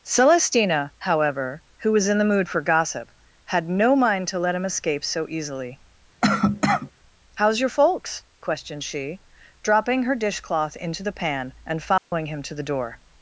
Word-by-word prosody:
Celestina, 235 - +4
however, 150 -5 -1 0.2
who 220 - 0
was 210 -2 +4
in 205 0 +3
the 210 - +3
mood 200 -4 +2
for 170 - 0
gossip, 160 +1 0 0.3
had 175 -2 -1
no 215 +9 +4
mind 210 -8 +3
to 180 +1 -2
let 180 0 0
him 180 +1 -3
escape 145 -6 -2
so 160 -2 -2
easily. 135 -5 -7 1.5
"How's 215 +2 +2
your 260 0 +1
folks?" 295 +8 +1 0.2
questioned 150 -3 -6
she, 145 +4 -7 0.4
dropping 215 +5 +3
her 260 +2 +1
dishcloth 185 - -2
into 170 +1 -7
the 205 +1 -4
pan 140 -8 -4
and 160 -1 -4
following 170 -2 -1
him 150 -2 -8
to 150 - -9
the 150 -1 -8
door. 125 -5 -4
175 Hz, 160 wpm, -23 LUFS, 150-210 Hz, 1.5 s, Celestina